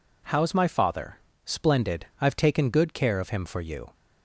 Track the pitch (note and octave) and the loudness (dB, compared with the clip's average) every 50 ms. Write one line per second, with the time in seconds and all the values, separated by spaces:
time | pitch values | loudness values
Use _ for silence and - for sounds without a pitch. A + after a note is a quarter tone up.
0 | _ _ _ _ _ - - D3 E3 E3 - F#3 F3+ E3 - - G2+ F2 - D#2+ | _ _ _ _ _ -2 0 0 0 2 2 0 0 2 2 2 2 2 0 -4
1 | - - - _ _ _ _ _ _ - - - - D#3+ C#3+ C3 G#2+ G2 F2 E2 | -8 -10 -14 _ _ _ _ _ _ -10 -10 0 2 2 2 4 2 -2 -4 -6
2 | - - _ _ C#3 C#3 - - - D3+ - - C#3+ B2 G#2 D3+ E3+ D#3 _ - | -8 -14 _ _ 0 0 2 4 2 2 2 2 0 2 2 2 2 2 _ -2
3 | D3 A#2+ G2+ F#2+ F#2 - A2 G2 F#2 - - F#2 E2+ D#2+ D2+ C2+ A#1+ - _ _ | -2 0 0 -2 -2 -4 -4 -6 -6 -6 -6 -8 -6 -6 -8 -10 -10 -14 _ _
4 | _ _ _ _ | _ _ _ _